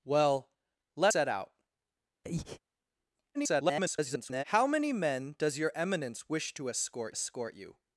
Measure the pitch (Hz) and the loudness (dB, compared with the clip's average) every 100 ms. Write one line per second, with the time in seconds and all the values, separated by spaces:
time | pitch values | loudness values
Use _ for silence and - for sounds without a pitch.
0 | 131 147 147 135 - _ _ _ _ - | 4 4 6 4 -2 _ _ _ _ 4
1 | 190 190 135 101 - _ _ _ _ _ | 4 4 2 -2 -6 _ _ _ _ _
2 | _ _ - 170 - - _ _ _ _ | _ _ -6 -6 -6 -16 _ _ _ _
3 | _ _ _ 285 285 147 151 156 190 - | _ _ _ -4 0 2 2 2 0 -2
4 | 139 135 - 127 139 214 269 302 294 240 | -2 -4 -4 -6 0 2 2 2 0 0
5 | 160 131 135 147 151 139 156 156 175 185 | 0 0 -6 -2 -2 0 -4 -2 -2 -2
6 | 131 113 - 156 - - 131 113 - 123 | -4 -8 -4 -4 -4 -6 -6 -4 -6 -6
7 | 110 - - 127 113 95 92 - _ | -8 -6 -8 -6 -10 -10 -18 -18 _